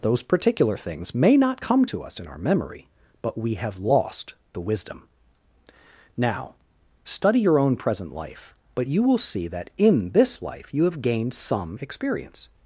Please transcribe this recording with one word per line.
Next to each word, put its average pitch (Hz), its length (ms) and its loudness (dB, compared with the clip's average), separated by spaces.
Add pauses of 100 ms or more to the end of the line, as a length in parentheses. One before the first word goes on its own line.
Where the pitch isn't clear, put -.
Those 113 220 0
particular 165 540 2
things 82 380 -10
may 185 220 6
not 262 240 2
come 254 260 2
to 76 180 -6
us - 160 -10
in 85 80 -10
our 76 100 -14
memory, 110 500 -2 (340)
but 113 160 -6
we 113 180 -2
have 95 240 -8
lost - 560 0 (180)
the 90 80 -8
wisdom. - 460 -4 (1080)
Now, 120 400 -2 (480)
study 220 360 2
your 175 200 4
own 139 180 4
present 101 360 -2
life - 420 -12 (220)
but 127 80 -2
you 147 160 0
will 254 160 4
see 90 300 -2
that 87 320 -8
in 143 320 4
this 240 280 4
life - 320 -10
you 147 120 0
have 170 180 -2
gained 117 320 0
some 98 480 -2
experience. - 680 -8 (180)